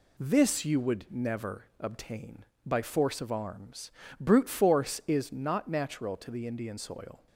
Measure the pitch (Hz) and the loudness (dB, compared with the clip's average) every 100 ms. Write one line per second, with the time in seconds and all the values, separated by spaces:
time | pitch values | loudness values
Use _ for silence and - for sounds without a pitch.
0 | _ _ 131 254 277 - 151 147 123 113 | _ _ 4 6 6 4 2 2 2 -2
1 | - 123 123 110 101 - - _ 110 113 | -4 -4 -2 -2 -4 -8 -14 _ -8 -8
2 | - 110 107 110 - _ 131 123 113 165 | -10 -10 -10 -16 -20 _ -2 -2 0 2
3 | 139 - 117 110 104 95 98 - - - | 2 0 -4 -4 -4 -10 -14 -16 -18 -18
4 | - - 139 240 - - 190 151 135 - | -20 -6 6 6 6 4 6 6 2 -6
5 | - 147 127 131 139 185 - 160 139 - | 0 0 0 -6 -4 -4 -2 -4 -4 -6
6 | 110 95 - 120 117 117 113 107 - - | -6 -6 -8 -8 -6 -6 -8 -8 -10 -12
7 | - - _ | -12 -18 _